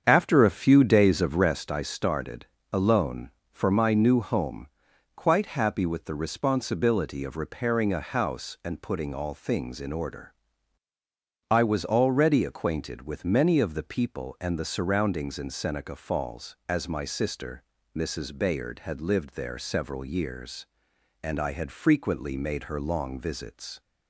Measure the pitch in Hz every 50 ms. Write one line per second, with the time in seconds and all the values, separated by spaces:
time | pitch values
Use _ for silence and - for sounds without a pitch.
0 | _ 127 127 175 - - - 147 117 101 - - - 135 135 139 135 101 113 104
1 | 104 98 87 - 90 69 71 87 95 82 71 - - - 76 76 76 - - -
2 | - 92 78 69 64 60 58 58 - _ _ _ _ _ - 98 95 107 113 104
3 | 80 65 62 62 62 67 _ _ _ _ _ - - 98 98 110 113 110 110 107
4 | 107 123 127 123 104 - 123 101 80 67 55 52 - - _ _ _ _ _ _
5 | _ _ _ - - 160 160 196 208 - - 143 113 107 - - 92 82 82 80
6 | _ - 78 73 80 78 - - - 135 135 127 - - 113 82 101 117 113 101
7 | 78 69 - 69 67 67 65 80 76 - - - 123 120 117 117 110 101 95 78
8 | 76 - - 127 107 78 64 60 - - - _ - 87 82 73 - - 101 82
9 | 78 71 67 67 73 76 71 - - - 123 85 64 62 62 69 71 69 76 82
10 | 82 67 - - - - _ _ _ _ _ _ _ _ _ _ _ _ _ _
11 | _ _ _ _ _ _ _ _ _ _ 110 117 120 107 107 95 82 - 110 120
12 | 127 131 127 135 151 160 151 127 85 69 - - - 85 80 76 67 - 62 57
13 | 67 73 76 - - 87 101 127 151 175 170 147 117 85 76 78 73 _ - -
14 | 120 - _ 65 65 65 65 _ 87 90 85 78 80 - - - 90 87 98 101
15 | 107 104 85 80 71 71 - - 71 69 - - - 87 73 71 67 - 71 -
16 | - - 90 76 67 60 58 60 - - - _ _ - 87 87 71 85 82 73
17 | 73 71 - - 117 - - - 69 62 64 64 _ _ _ _ _ _ _ 80
18 | 80 78 - 78 73 67 73 67 101 92 82 67 60 60 60 - - 85 78 69
19 | 78 87 101 95 76 65 _ - 65 60 62 62 - - - 87 71 - 69 65
20 | 67 67 78 92 80 65 62 64 62 60 - - - _ _ _ _ _ _ _
21 | _ _ _ _ - 80 76 76 73 73 69 78 80 71 - - - 160 156 143
22 | - 104 85 69 65 71 67 67 69 76 76 69 - - 76 73 71 76 85 80
23 | 69 65 65 65 64 82 71 - 64 55 _ _ - - - - _ _ _ _
24 | _